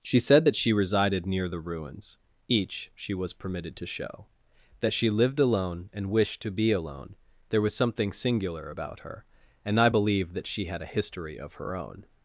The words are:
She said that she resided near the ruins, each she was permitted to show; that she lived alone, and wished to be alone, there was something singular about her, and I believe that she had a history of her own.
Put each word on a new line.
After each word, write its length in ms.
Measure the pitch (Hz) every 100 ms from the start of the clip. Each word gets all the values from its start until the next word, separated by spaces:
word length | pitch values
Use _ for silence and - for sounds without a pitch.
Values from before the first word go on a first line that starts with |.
She 180 | - -
said 260 | - 147
that 140 | 160 -
she 160 | 120
resided 540 | 104 95 98 101 95 90
near 220 | 95 90
the 100 | 85
ruins, 580 | 82 82 76 - - - _ _ -
each 440 | 117 92 - -
she 180 | - -
was 200 | 95 90
permitted 420 | - 95 90 82 -
to 100 | 85
show; 400 | - - - - _ _ _ _ -
that 140 | 113
she 180 | - 117
lived 300 | 104 127 143
alone, 480 | 131 107 92 87 92
and 160 | 104 98
wished 320 | 110 107 -
to 100 | 110
be 180 | 95 110
alone, 460 | 101 76 69 - - _ _ _
there 120 | 110
was 140 | 104
something 380 | - 120 110 101
singular 580 | - 127 117 95 82 73
about 300 | 76 78 -
her, 260 | - - _ _ _ _
and 160 | 104 107
I 80 | 117
believe 460 | 113 104 101 87
that 140 | 90 -
she 180 | - 87
had 160 | 87
a 120 | -
history 460 | - - - 80 71
of 140 | 73
her 240 | - - 92
own. 280 | 60 92 - _